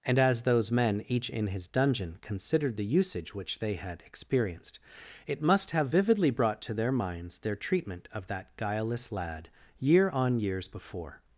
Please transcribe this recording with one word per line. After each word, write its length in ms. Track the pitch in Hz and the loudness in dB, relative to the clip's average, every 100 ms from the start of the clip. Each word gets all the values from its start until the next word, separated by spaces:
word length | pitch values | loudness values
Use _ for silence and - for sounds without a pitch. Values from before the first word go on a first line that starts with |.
And 120 | - 131 | 2 4
as 240 | 131 120 | 4 4
those 300 | 127 120 107 | 4 4 4
men, 320 | 120 117 101 - | 2 2 0 0
each 220 | 123 - | -2 -2
in 180 | 120 104 | -2 -2
his 200 | 95 87 | -2 -2
dungeon, 500 | 131 139 123 87 82 | 2 2 2 -4 -8
considered 540 | - 98 - 160 143 | -8 -6 0 0 0
the 100 | 107 | -2
usage 500 | 101 156 190 90 80 | 0 2 2 -4 -8
which 240 | 101 92 - | -10 -8 -4
they 160 | 110 | -4
had 280 | 92 95 85 | -4 -6 -10
experienced, 760 | - - - 131 104 85 - - - - - - - | -12 -14 0 0 0 -4 -14 -20 -20 -20 -20 -14 -8
it 140 | 147 | -2
must 300 | 151 190 - | 2 2 2
have 180 | 165 139 | -2 2
vividly 440 | 160 196 208 160 | 2 4 4 2
brought 300 | 117 113 107 | 4 2 0
to 100 | - | -4
their 180 | 107 113 | -2 0
minds 480 | 131 95 87 87 - | 0 -2 -4 -10 -6
their 180 | 113 104 | -4 -4
treatment 500 | - 185 - 90 - | 0 0 -2 -10 -8
of 140 | - 92 | -10 -6
that 280 | 95 - | -8 -8
guileless 560 | - 107 107 110 120 - | -6 -2 -2 -2 -4 -4
lad, 380 | 98 85 82 85 _ - _ | -6 -6 -8 -12 _ -20 _
year 300 | 135 175 190 | 4 6 6
on 300 | 135 127 120 | 2 2 2
years 280 | 104 95 - | 0 -2 -6
before. 540 | 98 - 92 76 - _ | -12 -10 -10 -10 -14 _